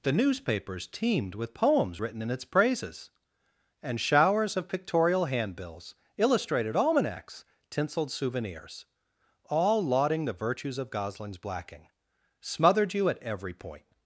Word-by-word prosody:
The 135 - +2
newspapers 125 - 0
teemed 200 - -1
with 115 +1 -7
poems 100 - +2
written 110 +1 -6
in 110 - -5
its 125 +1 -4
praises, 225 - +1 0.7
and 125 -6 -5
showers 190 - +4
of 180 -1 -3
pictorial 180 -1 +2
handbills, 95 - -6 0.2
illustrated 110 -1 +2
almanacs, 310 -2 0 0.3
tinseled 150 0 -2
souvenirs, 120 - -6 0.6
all 195 +8 +2
lauding 150 +3 +1
the 115 - -2
virtues 125 +7 -5
of 130 -2 -6
"Gosling's 100 -2 -7
Blacking," 90 -3 -10 0.5
smothered 185 +4 +4
you 200 -2 +2
at - - -1
every 100 -6 -7
point. - - -15
130 Hz, 130 wpm, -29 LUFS, -, 0.7 s, showers